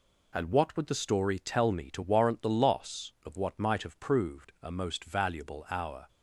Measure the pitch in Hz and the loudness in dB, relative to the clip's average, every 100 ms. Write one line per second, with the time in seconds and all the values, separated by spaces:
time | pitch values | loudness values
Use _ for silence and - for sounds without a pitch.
0 | _ _ _ 87 85 127 160 - 151 135 | _ _ _ -6 2 2 2 -2 -4 -4
1 | - 101 98 98 - - 117 90 69 - | 0 2 2 -2 -2 2 2 2 -4 -8
2 | 90 107 117 113 110 110 131 - - - | 2 4 4 2 0 4 4 2 -4 -12
3 | - _ - 95 95 - 107 104 - - | -12 _ -14 -4 -4 -2 0 0 -2 -12
4 | - 135 85 69 - _ - 90 92 - | 2 2 2 -6 -18 _ -8 -4 -4 -6
5 | - 98 95 80 73 73 - 90 82 67 | -4 -2 -2 -2 -10 -12 -6 -6 -6 -10
6 | 67 _ | -16 _